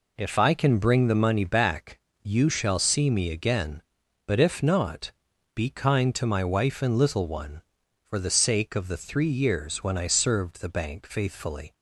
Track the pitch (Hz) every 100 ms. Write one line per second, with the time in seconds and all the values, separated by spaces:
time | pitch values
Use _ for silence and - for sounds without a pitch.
0 | _ - 98 - 117 170 147 113 110 127
1 | 123 107 110 110 95 110 110 82 - -
2 | _ _ 101 107 151 - 107 92 - -
3 | 143 110 87 80 113 120 76 73 _ _
4 | _ _ - 104 170 - 139 185 95 76
5 | - _ _ _ _ - 117 - 135 135
6 | 127 - 120 98 90 98 131 - 131 113
7 | 143 107 85 78 73 78 _ _ _ _
8 | _ 104 90 - - 113 107 107 90 85
9 | - 143 160 131 135 82 76 - 98 92
10 | 87 - 131 107 90 - 90 90 78 73
11 | - - 101 - 85 73 78 _